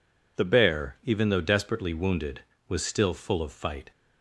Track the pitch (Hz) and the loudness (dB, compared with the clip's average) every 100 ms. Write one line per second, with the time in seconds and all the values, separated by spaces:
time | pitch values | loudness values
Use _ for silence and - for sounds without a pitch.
0 | _ _ _ - 92 123 101 78 71 - | _ _ _ -4 2 6 4 2 -8 -8
1 | - 104 107 95 85 101 - 113 92 82 | -4 0 2 2 2 0 0 -6 -4 -4
2 | 95 90 73 67 _ _ _ 90 - - | -2 -2 -4 -10 _ _ _ -4 -4 0
3 | 98 82 - 92 76 - 85 71 - _ | 0 0 -4 -4 -4 -6 -8 -8 -14 _
4 | _ _ | _ _